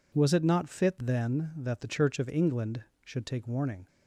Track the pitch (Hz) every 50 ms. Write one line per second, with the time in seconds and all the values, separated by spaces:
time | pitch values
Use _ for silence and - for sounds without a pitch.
0 | _ _ _ 147 147 139 170 175 160 165 170 175 170 - - - 180 185 185 -
1 | 123 120 127 120 117 117 127 147 160 156 160 160 127 123 120 - - 113 - -
2 | 151 139 - - 127 120 - 151 175 165 127 120 113 107 113 120 - _ _ _
3 | _ - - 127 110 - 131 123 101 120 117 131 143 135 107 90 92 _ _ _
4 | _